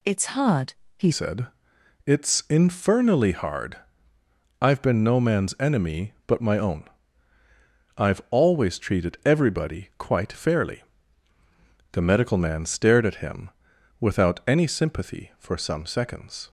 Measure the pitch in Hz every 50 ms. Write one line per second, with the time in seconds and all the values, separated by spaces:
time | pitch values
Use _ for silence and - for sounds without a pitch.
0 | _ 202 196 - - - - 262 277 247 175 135 131 - - _ - - _ _
1 | - 175 147 - - - 85 101 120 - _ _ _ _ _ _ _ _ _ _
2 | _ - 143 147 - - - - - _ 147 156 175 180 175 - - - 214 247
3 | 247 233 196 139 113 98 85 - - 76 73 69 58 - - - _ _ _ _
4 | _ _ _ _ _ _ _ _ _ _ _ _ 127 131 143 135 - 135 120 110
5 | 107 113 123 127 123 117 110 101 98 92 - - 131 151 151 113 90 82 78 80
6 | 95 107 _ _ _ - 123 - 117 107 104 101 107 98 78 76 - - _ _
7 | _ _ _ _ _ _ _ _ _ _ _ _ _ _ _ _ _ _ _ -
8 | 107 101 95 - - _ - 123 160 180 180 151 117 90 - - - - 104 90
9 | 85 85 - - _ 139 151 151 143 113 90 85 78 80 78 87 95 _ _ _
10 | - - 120 87 98 - - - - 156 170 160 107 71 - - _ _ _ _
11 | _ _ _ _ _ _ _ _ _ _ _ _ _ _ _ _ _ _ - 92
12 | 85 87 98 113 120 - 113 92 87 80 80 78 80 - - - - 110 117 120
13 | 113 98 - - - - - - - - _ _ _ _ _ _ _ _ _ _
14 | 120 104 - - 95 87 87 - _ - 131 170 175 139 - - 160 160 - -
15 | 92 - - - - - _ _ - - 92 82 - - 82 76 80 - - 120
16 | 123 - - - - - - - - -